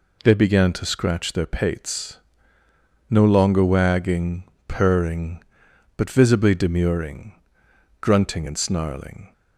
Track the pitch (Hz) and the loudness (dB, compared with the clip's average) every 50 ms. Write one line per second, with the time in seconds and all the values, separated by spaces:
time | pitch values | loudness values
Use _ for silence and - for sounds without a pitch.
0 | _ _ _ _ - 113 107 104 110 95 104 98 92 90 87 - - - - - | _ _ _ _ 2 2 4 4 4 2 4 2 2 2 0 -4 -8 -10 -8 -4
1 | - 90 85 82 - - - 90 80 - - - 107 87 - - - - - - | -4 -4 -4 -4 -8 -8 -6 -6 -6 -6 -4 -4 -4 -4 -4 -6 -12 -12 -12 -10
2 | - - - _ _ _ _ _ _ _ _ _ _ _ _ _ _ _ _ _ | -12 -14 -18 _ _ _ _ _ _ _ _ _ _ _ _ _ _ _ _ _
3 | _ _ 113 107 107 107 101 98 95 98 95 95 95 90 92 95 92 90 90 90 | _ _ 2 4 4 6 6 4 4 4 2 2 2 2 2 2 2 2 0 -2
4 | 87 92 90 85 85 87 87 87 - _ _ _ _ - - - 101 92 92 90 | -2 -2 -4 -2 -4 -4 -6 -8 -12 _ _ _ _ -10 -4 0 2 2 2 2
5 | 85 82 82 85 82 82 85 85 _ _ _ _ _ _ _ _ _ _ _ - | 0 -2 -4 -6 -8 -8 -10 -14 _ _ _ _ _ _ _ _ _ _ _ -8
6 | 107 - - 131 131 117 120 104 113 104 95 87 101 87 85 87 87 87 85 85 | -8 -2 4 4 4 4 4 4 4 2 2 2 0 -2 0 0 0 0 -2 -4
7 | 80 73 73 73 - 110 _ _ _ _ _ _ _ _ _ _ _ _ _ _ | -6 -10 -14 -16 -18 -20 _ _ _ _ _ _ _ _ _ _ _ _ _ _
8 | - - 104 98 98 - - 90 78 71 76 - - - 95 85 80 78 65 67 | 0 2 2 2 2 0 -4 -8 -8 -8 -8 -8 -6 -4 -4 -4 -4 -6 -8 -12
9 | - - - - - _ _ _ _ _ _ | -14 -16 -18 -20 -20 _ _ _ _ _ _